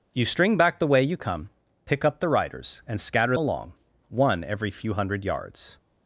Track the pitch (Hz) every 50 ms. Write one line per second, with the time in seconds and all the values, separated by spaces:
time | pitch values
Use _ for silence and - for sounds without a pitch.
0 | _ _ _ 123 113 - - - 175 208 226 160 170 175 - - 165 147 139 131
1 | 135 143 175 - - 107 87 78 78 - _ _ _ _ _ _ _ - 143 139
2 | - 147 - _ 180 170 139 107 87 71 - 65 65 - - - _ - 113 101
3 | - - - 117 113 123 127 160 160 127 87 64 53 87 - _ _ _ _ _
4 | _ _ - 113 139 131 101 87 82 69 107 104 110 104 - - - 113 98 104
5 | 101 95 101 98 95 92 80 - 50 50 - - - - - _ _ _ _ _
6 | _